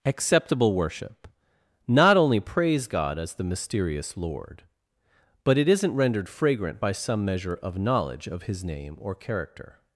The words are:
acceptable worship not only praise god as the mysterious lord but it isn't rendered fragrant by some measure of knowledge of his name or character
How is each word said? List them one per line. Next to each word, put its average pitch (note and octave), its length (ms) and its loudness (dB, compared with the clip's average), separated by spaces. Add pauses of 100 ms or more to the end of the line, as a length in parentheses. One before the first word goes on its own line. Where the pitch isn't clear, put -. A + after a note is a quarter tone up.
acceptable C3+ 680 2
worship - 540 -4 (580)
not D#3+ 300 6
only C#3 240 4
praise D#3 480 0
god D2+ 300 -2
as E2 160 -8
the F#2+ 100 -6
mysterious F2 720 -4
lord D#2+ 480 -8 (800)
but C3+ 140 4
it D3 100 2
isn't F#3+ 260 2
rendered A#2+ 360 0
fragrant A2 520 -2
by G2+ 140 -2
some G#2+ 320 -2
measure F#2 380 -2
of F#2 160 -6
knowledge F#2+ 480 -2
of F2+ 160 -8
his F#2+ 200 -8
name D2 360 -8
or F#2+ 160 -8
character - 640 -10 (160)